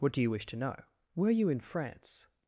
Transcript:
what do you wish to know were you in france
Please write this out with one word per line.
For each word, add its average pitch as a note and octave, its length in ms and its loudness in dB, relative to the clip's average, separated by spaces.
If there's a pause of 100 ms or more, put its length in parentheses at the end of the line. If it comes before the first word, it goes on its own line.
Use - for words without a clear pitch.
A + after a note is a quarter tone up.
what C#3 120 2
do C3 80 2
you A#2 100 4
wish G#2+ 160 -4
to - 80 -10
know B2+ 200 -4 (420)
were G3 120 4
you A3 200 4
in C3+ 100 0
france - 680 -8 (180)